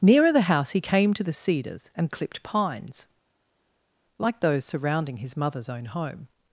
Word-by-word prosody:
Nearer 290 - +9
the 265 - +4
house 145 -6 +3
he 195 - +1
came 195 +4 +4
to 210 +1 -3
the 165 -4 -3
cedars 150 -2 -3
and 165 -3 -2
clipped - - -7
pines, 210 0 -3 1.1
like 230 +1 -2
those 145 -5 +2
surrounding 150 -2 -2
his 125 +3 -9
mother's 140 -5 -4
own 120 -1 -9
home. 155 +1 -8
160 Hz, 165 wpm, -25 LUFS, 140-200 Hz, 1.1 s, Nearer